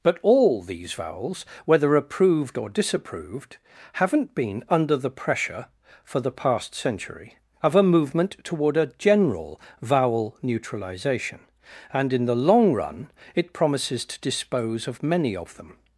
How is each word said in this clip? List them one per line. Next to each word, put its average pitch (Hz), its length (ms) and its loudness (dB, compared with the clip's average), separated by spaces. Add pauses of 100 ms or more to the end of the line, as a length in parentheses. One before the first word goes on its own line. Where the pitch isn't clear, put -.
But 170 200 2
all 202 380 6
these 87 320 -10
vowels, 92 540 -8 (200)
whether 147 300 4
approved 151 640 2
or 107 120 -6
disapproved, 101 880 -6 (360)
haven't 254 420 -2
been 110 340 -4
under 156 260 2
the 131 160 -4
pressure, - 560 -6 (380)
for - 160 -4
the 123 100 -4
past - 440 -2
century, - 640 -8 (240)
of 156 140 0
a 196 80 8
movement 170 600 2
toward 147 340 -2
a 156 200 0
general 120 600 2 (220)
vowel 117 600 0
neutralization, 113 1000 -6 (500)
and 135 220 0
in 123 140 0
the 120 80 0
long 180 380 4
run 82 380 -6 (240)
it 175 180 -2
promises 143 520 -2
to - 160 -16
dispose 117 680 -4
of 127 160 -10
many 147 320 0
of 85 220 -12
them. - 220 -20 (180)